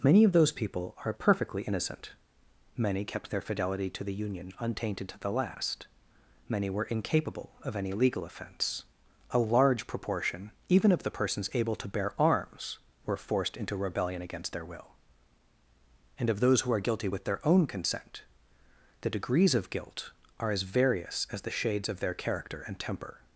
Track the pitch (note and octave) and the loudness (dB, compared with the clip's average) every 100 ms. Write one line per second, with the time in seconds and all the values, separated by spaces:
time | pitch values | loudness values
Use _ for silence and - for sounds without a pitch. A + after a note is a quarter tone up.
0 | C3 F#3+ A3 E3+ D3+ - G#2 F2+ F#2 - | 8 8 8 6 4 2 -4 -4 -6 -6
1 | A2 G#2+ - - - F#2+ G#2+ F#2+ - - | -6 0 2 4 0 -4 -2 -2 -2 -8
2 | - - _ _ _ _ _ - A2 F#2+ | -14 -20 _ _ _ _ _ -2 -2 -2
3 | G#2+ G#2 - G2+ - G#2 F#2 F#2+ F#2+ - | -4 -8 -4 -6 -2 -2 -2 -2 -4 -4
4 | G#2 G2 G#2 F#2+ F2+ - A#2 A2 A2 G2 | -6 -4 -4 -6 -8 -6 -4 -2 -4 -4
5 | F#2+ - G2+ A#2 G#2+ - - - - _ | -8 -6 -2 -2 -4 -6 -8 -8 -14 _
6 | _ _ _ _ - A2 G2 G2 G#2+ A2+ | _ _ _ _ -4 -2 0 -2 -2 -4
7 | - D#3+ D#3 - - - C#3 G#2 G2 G2 | 0 0 0 -8 -12 -10 -6 -4 -4 2
8 | B2+ G#2 E2+ - - - - - - _ | 2 2 -8 -10 -16 -6 -6 -6 -14 _
9 | _ _ - B2 A2 A#2+ C#3 A#2+ - - | _ _ 0 0 4 6 6 4 -2 -6
10 | - F#2 - F#2 G#2 _ - F#3 G#3 F3+ | -4 -4 -4 -6 -12 _ 4 6 6 4
11 | - - G#2 - G2+ B2 A2 G#2+ G2+ G#2 | 0 -2 -2 -2 -2 -2 0 -2 -4 -2
12 | G2 - D#3+ A#2 - - - - _ _ | -2 2 2 2 -2 -12 -12 -12 _ _
13 | - G2 - G#2 F#2 - G#2 G2 G2 F#2+ | -4 -4 0 0 0 -4 -6 -4 -2 -2
14 | F2+ F2+ F2 E2 E2 F2 E2+ D#2+ - _ | -2 -4 -8 -8 -8 -8 -8 -12 -16 _
15 | _ _ _ _ _ _ _ _ _ _ | _ _ _ _ _ _ _ _ _ _
16 | _ - A#2 G2+ B2 B2+ B2 A2 G2 A2 | _ -4 -2 2 4 4 2 0 0 -2
17 | G2+ F#2+ - G2 D3 F#3 D#3 G2+ - - | -2 -2 -4 -2 4 4 4 -2 -4 -6
18 | - - - _ _ _ _ _ _ _ | -8 -20 -20 _ _ _ _ _ _ _
19 | G#2+ G2+ - C3+ F#3+ B2 F2+ F2+ E2+ - | -4 -4 0 4 6 4 0 -8 -8 -12
20 | - _ _ _ A2 G2+ F#2+ B2 C3 G2 | -14 _ _ _ -2 -2 0 2 4 2
21 | E2+ - - G2 - - A#2 G#2 G2+ G2 | -4 -8 -6 -8 -6 -4 -2 -2 -4 -2
22 | F#2+ F2+ - F#2+ - - - F#2+ - G2 | -4 -2 -4 -4 -6 -10 -10 -8 -6 -6
23 | - - _ | -8 -14 _